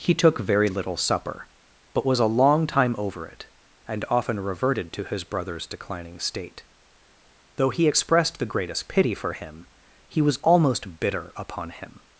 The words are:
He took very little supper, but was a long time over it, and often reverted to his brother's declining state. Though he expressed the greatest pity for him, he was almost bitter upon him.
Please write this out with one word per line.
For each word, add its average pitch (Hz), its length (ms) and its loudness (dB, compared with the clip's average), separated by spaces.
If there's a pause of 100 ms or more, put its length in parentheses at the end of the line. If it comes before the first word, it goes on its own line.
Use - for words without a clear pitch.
He 165 140 2
took 160 240 4
very 104 280 2
little 92 300 -4
supper, - 500 -4 (440)
but 135 160 0
was 127 140 2
a 110 140 2
long 147 340 4
time 127 280 2
over 95 300 -6
it, - 220 -18 (400)
and 110 200 -4
often 120 300 0
reverted 98 540 -2
to 104 100 -6
his 92 220 -6
brother's 90 420 -6
declining 87 540 -10
state. - 420 -8 (920)
Though 135 140 2
he 160 180 2
expressed 160 520 2
the 113 140 -4
greatest 90 380 -4
pity 139 240 2
for 90 180 -6
him, 80 360 -12 (380)
he - 140 -2
was 147 240 4
almost 143 560 4
bitter 90 340 -2
upon 85 360 -8
him. - 320 -16 (180)